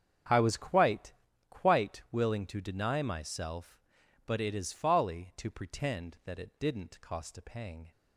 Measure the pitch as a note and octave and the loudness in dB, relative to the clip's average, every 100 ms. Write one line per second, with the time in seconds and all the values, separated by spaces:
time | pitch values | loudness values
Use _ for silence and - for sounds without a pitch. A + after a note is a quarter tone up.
0 | _ _ - A#2+ A#2 - - F#3 D#3 G#2 | _ _ 4 4 6 0 2 6 6 4
1 | - _ _ _ _ - F#3 D#3+ G#2 - | -8 _ _ _ _ 2 6 6 2 -6
2 | - A#2 A2+ G#2+ F#2+ G#2 F#2+ F#2+ G#2+ C#3+ | -4 0 2 0 -4 -6 -6 -2 0 0
3 | C3+ E2 D#2 - D#2+ E2+ - - _ _ | -2 -4 -6 -6 -6 -6 -10 -20 _ _
4 | _ _ - A2+ G#2 G2+ F#2 - D#3 F3 | _ _ -4 -2 0 -2 -6 -4 2 4
5 | G#2+ E2+ F2+ - A2 - G2 - C#3+ G2 | 2 -4 -10 -8 -10 -8 -12 -4 -4 -4
6 | E2+ - - F2 - _ D3 A#2 E2 - | -8 -12 -12 -10 -12 _ -4 -4 -10 -14
7 | - E2 - - - A#2+ G#2+ D#2+ D#2+ _ | -8 -8 -8 -16 -14 -12 -10 -12 -16 _
8 | _ | _